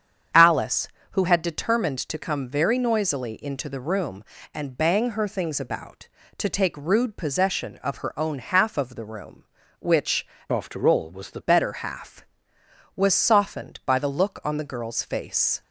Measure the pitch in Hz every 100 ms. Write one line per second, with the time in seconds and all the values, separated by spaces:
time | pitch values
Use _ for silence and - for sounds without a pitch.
0 | _ _ _ 165 170 151 110 - - _
1 | _ - 180 175 170 151 - 233 180 131
2 | - 151 - 147 127 143 180 254 247 220
3 | 196 135 123 110 139 139 139 135 131 196
4 | 143 98 - - - 156 143 127 165 196
5 | 240 214 208 - 165 147 127 107 - -
6 | - _ - - 202 - 185 - 147 214
7 | 247 - 156 147 190 - 110 - - -
8 | - - 160 143 - 185 214 - 127 123
9 | 107 107 78 - _ _ _ _ 170 165
10 | - - - - - 117 - - 135 135
11 | 80 90 - - - 170 120 - 95 67
12 | - - - _ _ _ _ _ _ -
13 | 196 - - 214 196 - 101 - - 131
14 | 143 139 196 - 143 151 147 123 117 -
15 | - 117 76 - - - _